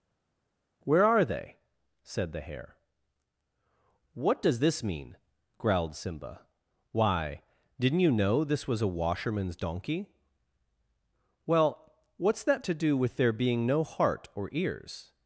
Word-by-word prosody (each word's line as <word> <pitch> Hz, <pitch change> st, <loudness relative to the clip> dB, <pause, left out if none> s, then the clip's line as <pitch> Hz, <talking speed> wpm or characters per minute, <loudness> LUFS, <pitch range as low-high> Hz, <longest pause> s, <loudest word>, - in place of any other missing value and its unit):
"'Where 160 Hz, +8 st, +6 dB
are 220 Hz, -2 st, +7 dB
they?' -, -, -7 dB, 0.5 s
said -, -, -5 dB
the -, -, -7 dB
hare. -, -, -13 dB, 1.4 s
"'What -, -, 0 dB
does 120 Hz, -, +3 dB
this 155 Hz, +3 st, +2 dB
mean?' 85 Hz, -11 st, -6 dB, 0.4 s
growled 90 Hz, -7 st, 0 dB
Simba. 75 Hz, -7 st, -10 dB, 0.4 s
"'Why, 90 Hz, -10 st, 0 dB, 0.4 s
didn't 130 Hz, +8 st, +2 dB
you 175 Hz, -3 st, +6 dB
know 110 Hz, +5 st, +3 dB
this 150 Hz, -2 st, -1 dB
was 115 Hz, -4 st, -1 dB
a 105 Hz, -, +3 dB
washerman's 90 Hz, +2 st, -3 dB
donkey?' 150 Hz, -, -6 dB, 1.3 s
"'Well, 155 Hz, -1 st, +1 dB, 0.2 s
what's 215 Hz, +5 st, +1 dB
that 275 Hz, -1 st, +2 dB
to 180 Hz, -, -1 dB
do 155 Hz, -3 st, +1 dB
with 125 Hz, -2 st, 0 dB
there 120 Hz, -4 st, +4 dB
being 120 Hz, 0 st, 0 dB
no 145 Hz, +5 st, +3 dB
heart -, -, -1 dB
or -, -, -7 dB
ears?' -, -, -5 dB
125 Hz, 130 wpm, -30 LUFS, 100-160 Hz, 1.4 s, are